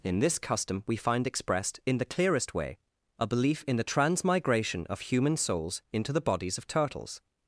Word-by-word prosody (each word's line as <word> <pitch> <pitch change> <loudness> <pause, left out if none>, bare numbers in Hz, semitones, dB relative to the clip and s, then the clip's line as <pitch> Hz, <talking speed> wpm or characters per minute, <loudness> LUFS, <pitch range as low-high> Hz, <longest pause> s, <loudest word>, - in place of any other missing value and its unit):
In 95 0 0
this 160 0 +3
custom 95 -2 -2
we 115 - +1
find 120 +4 0
expressed 95 -6 -1
in 130 -1 +2
the 125 - -1
clearest 180 -7 +1
way - - -4 0.4
a - - +1
belief 135 +6 +1
in 130 - +1
the 115 - +1
transmigration 140 - +2
of 100 - -5
human 135 +5 +2
souls 90 - -1
into 110 +5 -2
the 165 - +2
bodies 95 0 -1
of 120 - -13
turtles. 150 -4 -2
125 Hz, 185 wpm, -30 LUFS, 100-150 Hz, 0.4 s, this